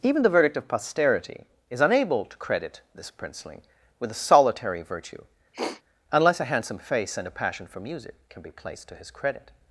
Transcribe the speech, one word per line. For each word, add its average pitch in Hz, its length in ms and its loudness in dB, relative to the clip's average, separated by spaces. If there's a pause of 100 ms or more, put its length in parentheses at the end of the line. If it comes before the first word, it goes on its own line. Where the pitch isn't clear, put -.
Even 277 200 2
the 226 60 6
verdict 160 280 6
of 131 120 -6
posterity - 760 0 (260)
is 123 120 0
unable 170 420 2
to - 140 -14
credit 85 420 -6 (140)
this - 160 -16
Princeling - 500 -14 (400)
with 117 100 -6
a 101 80 -10
solitary 117 640 4
virtue, 82 440 -12 (880)
unless 165 280 4
a 165 60 -2
handsome 120 320 -4
face 110 400 -4
and 90 100 -8
a 90 40 -10
passion 95 340 -6
for 87 140 -14
music 123 360 -12 (140)
can - 140 -18
be 82 80 -14
placed - 380 -14
to 90 60 -16
his 90 140 -18
credit. - 420 -6 (200)